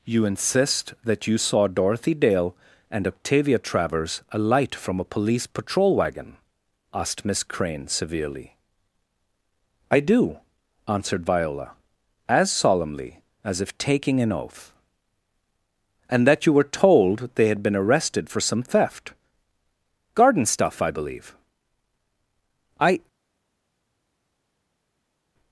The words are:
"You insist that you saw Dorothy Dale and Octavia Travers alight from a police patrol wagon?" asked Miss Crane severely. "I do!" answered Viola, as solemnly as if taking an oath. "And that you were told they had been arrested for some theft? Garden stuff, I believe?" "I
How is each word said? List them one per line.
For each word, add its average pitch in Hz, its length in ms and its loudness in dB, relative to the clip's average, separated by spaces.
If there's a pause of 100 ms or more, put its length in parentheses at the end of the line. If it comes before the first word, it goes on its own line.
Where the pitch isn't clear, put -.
"You 113 220 0
insist - 680 -2 (100)
that 110 240 -4
you 110 100 0
saw 104 300 2
Dorothy 98 460 -2
Dale 98 420 0 (340)
and 98 180 -4
Octavia 139 520 0
Travers 82 720 -4
alight 113 420 0
from 92 260 -6
a 90 60 -4
police 113 400 -4
patrol 185 500 -2
wagon?" 73 420 -4 (540)
asked - 320 -8
Miss 101 200 -2
Crane 78 440 -6
severely. 76 720 -8 (1300)
"I 135 80 4
do!" 147 400 2 (480)
answered 98 380 -4
Viola, 80 500 -2 (520)
as 160 240 2
solemnly 76 720 -2 (220)
as 95 180 -4
if - 160 -6
taking 139 420 -2
an 113 120 0
oath. - 420 -10 (1400)
"And 123 180 2
that 147 180 4
you 160 80 6
were 143 240 2
told 120 580 4
they 110 140 4
had 104 140 -2
been 104 120 0
arrested 101 540 0
for 107 120 -4
some 117 220 -4
theft? - 500 -2 (1000)
Garden 220 300 4
stuff, - 360 -2
I 82 80 0
believe?" 73 460 -10 (1400)
"I 170 220 2 (2500)